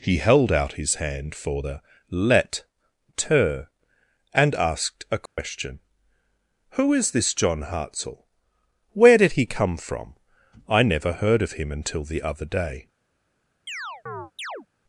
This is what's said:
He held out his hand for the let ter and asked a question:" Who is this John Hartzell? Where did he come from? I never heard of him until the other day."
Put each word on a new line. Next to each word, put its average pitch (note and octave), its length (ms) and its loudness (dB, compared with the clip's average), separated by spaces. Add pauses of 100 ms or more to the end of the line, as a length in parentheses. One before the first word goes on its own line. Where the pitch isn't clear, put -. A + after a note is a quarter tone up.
He F#2 160 0
held A#2 340 4
out D2 300 -2
his D2+ 140 -2
hand D2 400 -8
for C#2+ 260 -6
the C#2+ 220 -8 (320)
let F#2+ 540 0 (500)
ter E2 540 0 (640)
and C#3+ 200 4
asked E2+ 560 -2
a A2 80 0
question:" - 640 -10 (920)
Who C#4 200 0
is C#4 200 0
this - 220 -2
John E2 280 -2
Hartzell? - 640 -10 (640)
Where A#3 280 8
did G3 220 6
he A#2 60 4
come F2+ 320 -2
from? A#1 380 -10 (520)
I A2 160 4
never E2+ 300 2
heard G#2+ 320 2
of - 80 -6
him D2 180 -6
until D2+ 340 -6
the D2+ 200 -6
other D#2 220 -6
day." D#2 360 -6 (2000)